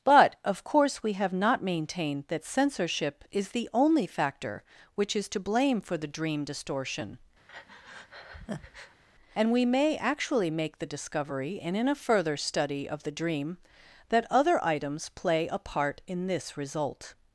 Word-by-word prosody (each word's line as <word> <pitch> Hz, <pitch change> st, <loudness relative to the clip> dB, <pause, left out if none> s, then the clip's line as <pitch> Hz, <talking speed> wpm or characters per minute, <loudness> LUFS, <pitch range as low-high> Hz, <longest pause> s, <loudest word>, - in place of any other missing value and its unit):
But, 280 Hz, +1 st, +10 dB
of 200 Hz, -1 st, -2 dB
course, 285 Hz, -4 st, +3 dB
we 215 Hz, -1 st, 0 dB
have 195 Hz, -1 st, -1 dB
not 215 Hz, +6 st, +3 dB
maintained 155 Hz, -5 st, -3 dB
that 160 Hz, -3 st, -4 dB
censorship 175 Hz, -, 0 dB
is 200 Hz, -1 st, -2 dB
the 240 Hz, -2 st, -3 dB
only 280 Hz, -, +5 dB
factor 150 Hz, -4 st, -3 dB, 0.3 s
which 205 Hz, +1 st, 0 dB
is 205 Hz, -2 st, -2 dB
to 215 Hz, -, -3 dB
blame 235 Hz, +5 st, +2 dB
for 180 Hz, -2 st, -4 dB
the 155 Hz, -1 st, -7 dB
dream 150 Hz, 0 st, -3 dB
distortion, 140 Hz, -2 st, -6 dB, 2.2 s
and 220 Hz, +2 st, +3 dB
we 245 Hz, +1 st, +4 dB
may 275 Hz, +5 st, +3 dB
actually 245 Hz, -, +1 dB
make 155 Hz, -1 st, -3 dB
the 165 Hz, -, -5 dB
discovery 145 Hz, +3 st, -5 dB
and 170 Hz, +3 st, -4 dB
in 235 Hz, +6 st, +2 dB
a 290 Hz, -, +3 dB
further 200 Hz, -, +2 dB
study 140 Hz, -2 st, -1 dB
of 150 Hz, 0 st, -8 dB
the 150 Hz, -, -5 dB
dream 160 Hz, +1 st, -3 dB, 0.5 s
that 230 Hz, 0 st, +3 dB
other 310 Hz, +8 st, +5 dB
items 150 Hz, -1 st, -2 dB
play 165 Hz, -2 st, 0 dB
a -, -, -3 dB
part 145 Hz, -7 st, -3 dB
in 185 Hz, 0 st, -4 dB
this 170 Hz, -8 st, -4 dB
result. 145 Hz, -1 st, -5 dB
180 Hz, 155 wpm, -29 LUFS, 150-230 Hz, 2.2 s, But